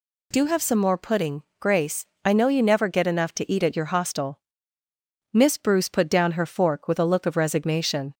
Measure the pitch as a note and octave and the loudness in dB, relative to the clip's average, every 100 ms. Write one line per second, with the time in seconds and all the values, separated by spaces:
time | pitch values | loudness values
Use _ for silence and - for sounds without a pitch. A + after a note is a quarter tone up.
0 | _ _ _ B3+ D4 E4 - A3 F#3+ F3+ | _ _ _ -2 0 -2 0 0 0 -2
1 | - A3 D#3 C#3+ _ _ G3 G3 D3+ - | -2 -2 -2 -6 _ _ 0 0 0 -8
2 | - _ G3 G#3+ B3 C#4 A3 G#3+ G#3 F3+ | -12 _ 0 2 2 2 2 2 2 0
3 | F3 E3+ E3 - - F#3+ E3+ E3 D#3 F3+ | 0 0 -2 -4 -4 0 0 -2 -4 -4
4 | F3 - C3+ C3 _ _ _ _ _ _ | -2 -4 -6 -8 _ _ _ _ _ _
5 | _ _ _ A3 C#4+ - - F#3+ - - | _ _ _ 4 4 2 0 2 2 -2
6 | E3 F#3 F3 E3 E3 - F3 C#3+ - E3 | 2 2 2 -2 -6 0 0 0 -4 0
7 | E3+ F3+ F3 D#3+ D#3 D#3+ D#3+ D#3 D#3+ D3 | 0 0 -2 -2 -2 -2 -2 -2 -2 -4
8 | C#3 | -6